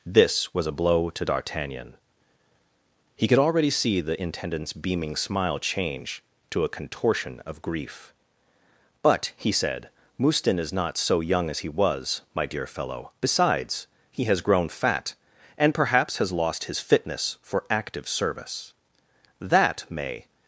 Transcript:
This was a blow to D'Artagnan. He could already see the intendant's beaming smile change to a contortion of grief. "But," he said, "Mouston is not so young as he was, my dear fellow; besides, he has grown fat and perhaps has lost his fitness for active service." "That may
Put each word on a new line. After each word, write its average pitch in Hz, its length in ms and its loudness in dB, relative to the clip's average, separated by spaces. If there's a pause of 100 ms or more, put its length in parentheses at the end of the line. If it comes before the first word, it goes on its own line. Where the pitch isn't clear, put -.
This 92 480 4
was 87 120 0
a 78 60 -2
blow 85 400 2
to - 140 -6
D'Artagnan. 67 680 -4 (1200)
He 143 120 2
could 127 100 6
already 151 320 4
see 104 320 2
the 80 200 -4
intendant's 82 520 -4
beaming 82 440 -4
smile 92 440 -2
change 69 640 -6 (280)
to 85 120 0
a 76 60 0
contortion 73 760 -4
of 82 160 -10
grief. - 520 -8 (920)
"But," - 320 2
he - 160 0
said, 67 380 -2 (280)
"Mouston 123 400 2
is 82 160 -4
not 87 240 -2
so - 220 2
young 85 300 2
as 76 100 -6
he 85 100 -6
was, 76 520 0 (120)
my 78 120 0
dear 69 200 -6
fellow; 65 540 -8
besides, - 680 0 (240)
he - 140 -4
has 98 160 2
grown 90 280 4
fat - 460 -2 (420)
and 151 180 4
perhaps 127 420 2
has 98 140 0
lost 82 340 -2
his - 140 -6
fitness - 600 0
for - 280 -4
active - 380 -2
service." - 680 -6 (680)
"That 113 480 2
may 69 380 -6 (200)